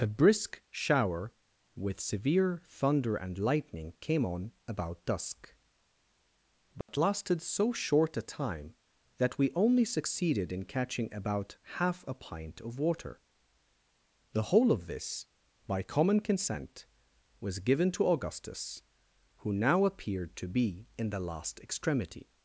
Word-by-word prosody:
A - - +3
brisk 175 - +5
shower, 110 - +2 0.4
with 100 0 -4
severe 170 - +2
thunder 135 -8 +1
and 90 -2 -6
lightning, 95 - -1
came 155 -5 +2
on 90 +3 -5 0.2
about 85 -6 -6
dusk, - - -4 1.2
but - - -10
lasted 180 +2 +2
so 210 +7 +1
short 155 -4 +3
a - - -1
time 80 - -6 0.4
that 125 0 +1
we 135 -1 +3
only 240 +7 +6
succeeded 165 - 0
in 95 +1 -4
catching 125 -1 -3
about 100 -1 -4 0.2
half 180 0 0
a 130 - -4
pint 80 -6 -12
of 115 +3 -9
water. 165 +2 -1 1.1
The 110 +8 -2
whole 230 +5 +8
of 85 -6 +2
this, - - -5 0.4
by 95 -1 -1
common 185 - +4
consent, 195 - -2 0.5
was 100 -1 -4
given 135 - +4
to - - +2
Augustus, 170 -6 -2 0.6
who 105 - -3
now 140 - +5
appeared 100 - -3
to 90 - -6
be 110 0 -1
in 115 -1 -1
the 100 -2 -3
last 85 -3 -6
extremity. - - -2
125 Hz, 135 wpm, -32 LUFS, -, 1.2 s, whole